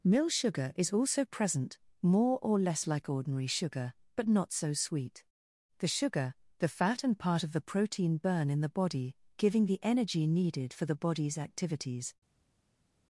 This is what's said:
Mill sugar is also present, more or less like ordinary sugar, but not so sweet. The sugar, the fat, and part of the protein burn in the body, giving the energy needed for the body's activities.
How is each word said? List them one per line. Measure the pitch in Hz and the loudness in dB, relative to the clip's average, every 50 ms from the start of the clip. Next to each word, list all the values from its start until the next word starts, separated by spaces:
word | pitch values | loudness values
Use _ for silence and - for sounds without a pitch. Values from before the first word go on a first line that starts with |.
| - | 6
Mill | 180 202 262 311 339 | 6 4 4 4 2
sugar | - - - 226 165 147 131 147 180 | 0 0 0 0 0 -2 -4 -4 -2
is | - 180 - | -2 -2 0
also | 202 214 262 262 - 277 269 | 2 2 2 2 0 0 -2
present, | - - - 220 190 - 139 127 - - _ - - _ _ | -2 -2 -2 -2 0 0 -2 -2 -4 -8 _ -20 -20 _ _
more | - 175 185 208 233 254 262 - | 2 4 4 6 4 4 2 0
or | - 220 214 196 | 0 0 2 2
less | 190 180 160 - - | 2 0 0 -2 -2
like | 160 151 147 - | -2 -2 -2 -2
ordinary | - 139 135 131 147 135 135 131 | -2 -4 -2 -2 -2 -2 -2 -2
sugar, | 127 - - - 151 - 135 123 123 - _ - _ _ | -2 -2 -2 -4 -4 -4 -4 -6 -6 -8 _ -20 _ _
but | - 233 | -2 2
not | 220 214 202 170 _ | 2 2 2 2 _
so | - - 170 151 147 | -4 -2 -2 -2 0
sweet. | 147 - - 170 147 127 123 _ - _ _ _ _ _ _ _ _ _ _ _ | -2 -2 -2 -2 -4 -4 -6 _ -16 _ _ _ _ _ _ _ _ _ _ _
The | _ - | _ -2
sugar, | 160 - - 277 277 - - 131 127 - _ - - - | -2 0 0 -2 0 0 -2 -2 -2 -6 _ -20 -20 -4
the | _ 170 | _ -2
fat, | 156 - - 180 190 247 - - | -2 0 2 2 2 2 0 0
and | 262 214 - | 0 0 2
part | - 180 170 165 - | 2 0 2 2 0
of | 151 156 | -2 -4
the | 160 | -4
protein | - - - 196 214 208 - - 185 165 160 | -4 -2 -2 -2 -2 0 0 0 0 0 0
burn | 156 - 190 180 165 151 143 | 0 0 0 0 2 0 0
in | 143 147 | 0 0
the | 151 147 _ | -2 -2 _
body, | 190 190 175 - 135 127 127 - _ - - _ | -2 -2 -2 -2 -4 -6 -6 -10 _ -20 -20 _
giving | - 214 208 190 226 214 | 2 2 4 4 4 4
the | 185 196 - - | 4 2 0 0
energy | 214 240 254 226 175 - 165 156 | 0 2 2 0 0 0 0 2
needed | 156 160 175 185 170 - 139 131 131 - | 2 2 2 2 0 -2 -4 -6 -6 -4
for | - 170 | -6 -2
the | 143 156 | -2 -2
body's | 147 - 170 165 156 151 147 147 | -2 -2 -2 -2 -2 -2 -4 -4
activities. | 160 143 - _ - 185 160 160 143 - 131 123 123 123 - - _ _ _ _ _ _ _ _ _ _ _ _ _ _ _ _ _ _ _ _ | -6 -8 -8 _ -6 -4 -4 -4 -6 -6 -6 -6 -6 -8 -12 -14 _ _ _ _ _ _ _ _ _ _ _ _ _ _ _ _ _ _ _ _